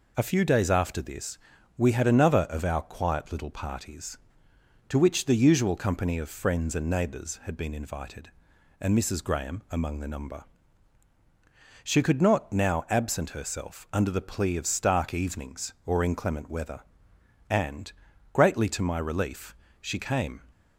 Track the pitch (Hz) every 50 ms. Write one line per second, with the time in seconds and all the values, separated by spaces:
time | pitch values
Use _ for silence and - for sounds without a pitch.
0 | _ _ _ - 123 - - 185 196 - 139 117 98 87 95 90 90 - - -
1 | 67 69 67 73 - - - _ _ _ - _ _ _ _ - 120 123 113 123
2 | 120 120 120 123 147 165 151 104 82 - 80 78 90 87 82 80 - _ - -
3 | 90 87 78 76 - - 87 80 78 71 - - - 73 67 65 - - 76 78
4 | - - - _ _ _ _ _ _ _ _ _ _ _ _ _ _ _ - 135
5 | 165 180 - - - - 127 110 120 147 165 131 123 101 87 - - 101 87 -
6 | 92 87 85 82 78 - - - - 98 87 85 82 80 78 85 78 85 92 90
7 | 87 76 65 67 71 76 - - - - 82 80 82 78 76 73 73 - 73 71
8 | 67 - - - 82 - _ _ _ _ _ _ _ _ _ _ 90 95 104 113
9 | 113 - 98 85 - - 82 71 67 67 82 104 - _ - 82 80 76 73 73
10 | 73 73 76 71 73 69 69 71 - _ _ _ _ _ _ _ _ _ _ _
11 | _ _ _ _ _ _ _ _ _ _ _ _ _ - - - _ - - 151
12 | 139 - 147 131 170 208 220 - - - 104 98 98 95 87 82 - - 107 117
13 | 117 110 - - 80 - - 73 69 - - - - - - - - _ - 101
14 | 104 101 92 95 - - - - 101 92 87 82 76 - - - - 101 92 87
15 | 80 - - 87 92 90 - - 69 65 67 - - - - _ _ - 90 87
16 | 87 87 87 - - 92 78 76 - - 80 82 78 - 71 64 - _ _ _
17 | _ _ _ _ _ _ _ _ _ _ - 104 87 71 71 78 - - - -
18 | - - _ - _ - _ - 147 190 - 113 110 98 - - 98 87 85 82
19 | 80 78 80 90 90 67 64 - - - - - - _ _ _ - - - 90
20 | - - 135 131 95 69 62 60 - - _ _ _ _ _